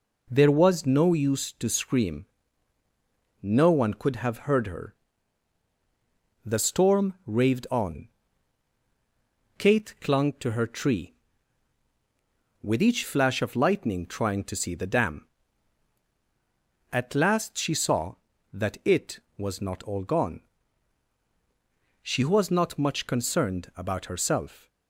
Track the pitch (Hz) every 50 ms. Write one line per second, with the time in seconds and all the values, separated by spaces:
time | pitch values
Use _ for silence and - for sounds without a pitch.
0 | _ _ _ _ _ - 120 135 147 147 143 147 175 190 185 160 - 131 131 143
1 | 160 180 170 156 139 139 135 - - - - _ - 110 - - - _ - 127
2 | 110 87 76 73 95 _ _ _ _ _ _ _ _ _ _ _ _ _ _ _
3 | _ _ _ _ _ _ _ _ - 98 107 123 156 175 170 143 120 107 98 -
4 | - 143 127 107 110 123 110 - - - 143 131 113 101 85 82 82 - _ _
5 | _ _ _ _ _ _ _ _ _ _ _ _ _ _ _ _ _ _ _ _
6 | _ _ _ _ _ _ _ _ _ 104 113 110 - - - - 185 190 196 202
7 | 196 190 185 _ _ 113 107 117 127 135 131 127 - - 127 123 104 90 80 -
8 | 85 - _ _ _ _ _ _ _ _ _ _ _ _ _ _ _ _ _ _
9 | _ _ _ _ _ _ _ _ _ _ _ _ - 202 214 214 214 - - _
10 | - - 139 139 143 147 139 _ - 127 110 120 117 117 - - - 147 120 87
11 | 80 - _ _ _ _ _ _ _ _ _ _ _ _ _ _ _ _ _ _
12 | _ _ _ _ _ _ _ _ _ _ _ _ - 101 110 123 185 240 240 -
13 | - - - 143 135 131 120 - 131 110 - 120 135 175 202 202 - 110 95 90
14 | 87 - - - 117 107 101 101 95 - 101 - - 92 87 85 92 95 113 123
15 | 117 87 76 73 _ _ _ _ _ _ _ _ _ _ _ _ _ _ _ _
16 | _ _ _ _ _ _ _ _ _ _ _ _ _ _ _ _ _ _ - 123
17 | 120 _ - 139 156 190 220 220 - - _ - - - 156 - - - 143 85
18 | 80 95 - _ _ _ _ _ _ _ - 98 107 101 - - _ 196 185 151
19 | - - - - _ _ _ - 101 101 92 - 101 95 92 - - 107 101 98
20 | 95 - 151 170 135 87 80 78 _ _ _ _ _ _ _ _ _ _ _ _
21 | _ _ _ _ _ _ _ _ _ _ _ _ _ _ _ _ _ _ _ _
22 | _ - - - 127 151 196 214 190 - 180 175 175 - - - 143 143 - -
23 | - - 139 123 - - - 180 143 98 92 90 85 - _ - 90 95 95 92
24 | - - 90 87 - - 160 117 76 - - - _ _ _ _ _